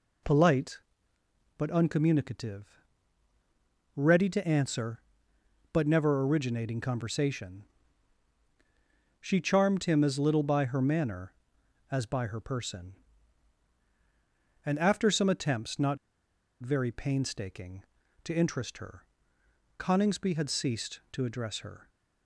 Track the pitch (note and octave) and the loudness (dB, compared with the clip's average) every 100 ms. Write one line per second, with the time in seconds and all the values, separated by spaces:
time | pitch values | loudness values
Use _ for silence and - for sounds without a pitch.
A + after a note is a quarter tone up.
0 | _ _ - D3 E3+ C3 - - _ _ | _ _ 2 6 6 4 -2 -14 _ _
1 | _ _ _ _ _ - D3+ E3+ E3 D#3+ | _ _ _ _ _ -6 -2 2 2 4
2 | D#3+ D#3 - A2+ A2+ G2+ G#2 _ _ _ | 4 2 0 -8 -10 -10 -16 _ _ _
3 | _ _ _ _ _ _ _ _ _ - | _ _ _ _ _ _ _ _ _ 0
4 | D3 F3 G3 G3+ F3+ D3+ C3+ - A2+ A2+ | 4 6 4 0 2 2 2 -4 -6 -10
5 | _ _ _ _ _ _ _ E3 D3 D#3+ | _ _ _ _ _ _ _ 0 4 4
6 | D3 C#3 C3+ D#3 B2+ A#2 A2+ A#2 C3 A#2+ | 4 2 2 0 0 -4 -4 -4 -2 -4
7 | A2 - C#3+ - F#2 F#2+ G#2 _ _ _ | -4 0 -2 -2 -12 -16 -20 _ _ _
8 | _ _ _ _ _ _ _ _ _ _ | _ _ _ _ _ _ _ _ _ _
9 | _ _ - F#3+ - F#3+ G3 F#3+ F3+ D3+ | _ _ -2 0 2 4 4 0 2 2
10 | D3 C3+ D3 D#3 C#3+ C#3+ C3+ C3+ C3 D#3+ | 2 2 2 2 2 0 0 0 0 0
11 | C3+ F2+ F2+ _ _ _ _ _ _ C3+ | -2 -6 -12 _ _ _ _ _ _ -4
12 | A2+ C3 A#2+ A2 - B2+ - F#2 F2+ G2 | -2 -4 -4 -8 -6 -6 -6 -12 -14 -18
13 | _ _ _ _ _ _ _ _ _ _ | _ _ _ _ _ _ _ _ _ _
14 | _ _ _ _ _ _ D3 C#3+ F3+ G#3 | _ _ _ _ _ _ -6 0 0 2
15 | A3 - F#3+ F#3 D#3 A#2 A2 - C#3+ C#3+ | 2 2 2 0 -2 -2 -4 -2 -2 -2
16 | _ _ _ _ _ _ B2 C#3+ B2 - | _ _ _ _ _ _ -4 -2 -2 -4
17 | C#3+ C3+ B2+ - F#2+ - F#2 F#2+ _ _ | -2 -2 -2 -6 -10 -12 -14 -16 _ _
18 | _ _ - E3 E3+ - A2+ - G2 - | _ _ -4 0 0 0 -8 -12 -16 -16
19 | _ _ _ _ _ _ _ - - F#3+ | _ _ _ _ _ _ _ -10 0 2
20 | G#3 F3+ F#3+ D#3+ C#3+ - C#3+ A2+ - - | 2 0 -2 -2 -4 -2 -4 -4 -8 -14
21 | _ - B2+ A#2+ A2+ - G2+ F#2+ - _ | _ -6 -6 -4 -8 -8 -12 -18 -20 _
22 | _ _ | _ _